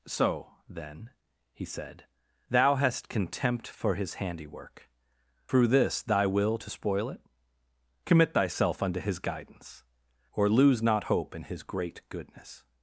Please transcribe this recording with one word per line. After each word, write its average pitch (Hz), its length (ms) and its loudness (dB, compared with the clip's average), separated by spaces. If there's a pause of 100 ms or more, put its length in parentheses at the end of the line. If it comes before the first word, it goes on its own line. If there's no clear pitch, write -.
"So, 90 460 -4 (140)
then," 80 440 -12 (420)
he - 120 -8
said, 73 400 -12 (440)
"thou 127 260 4
hast 131 340 -2
contempt 120 580 -2
for - 280 -2
His 95 200 -6
handiwork, 76 720 -10 (580)
through 127 200 4
this 120 340 2
thy 101 240 2
will 101 320 2
to - 160 -8
spoil 104 400 -2
it? 160 120 -10 (840)
Commit 165 300 4
thyself 95 480 0
unto 95 180 -2
His - 180 -4
guidance, - 680 -10 (480)
or 101 160 2
lose 123 340 6
not 110 220 2
hope 90 340 -2
in 82 80 -8
His 87 200 -8
great 90 460 -6
goodness!" - 560 -12 (160)